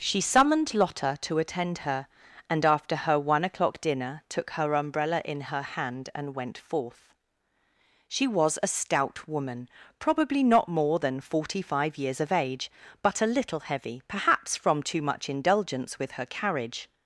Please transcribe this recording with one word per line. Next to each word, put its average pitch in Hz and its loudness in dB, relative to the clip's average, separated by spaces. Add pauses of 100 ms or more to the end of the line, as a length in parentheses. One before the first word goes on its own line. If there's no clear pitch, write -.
She - 0
summoned 294 4
Lotta 175 2
to 160 -2
attend 175 -2
her, 135 -4 (420)
and 160 2
after 151 4
her 147 2
one 147 2
o'clock 185 -2
dinner 135 -4
took - -4
her 151 0
umbrella 151 0
in 143 -6
her 139 -4
hand 131 -6
and 143 -6
went 123 -6
forth. - -6 (960)
She - 0
was 170 4
a 180 -2
stout - 0
woman, 131 -6 (300)
probably 302 2
not 233 6
more 160 2
than 139 -2
forty 160 -2
five 147 -2
years 131 -2
of 151 0
age, 131 -2 (320)
but - 2
a 220 4
little 233 0
heavy, 131 -6
perhaps - 0
from 156 2
too 156 -2
much - -2
indulgence 139 0
with 135 -4
her 127 -6
carriage. 135 -4 (160)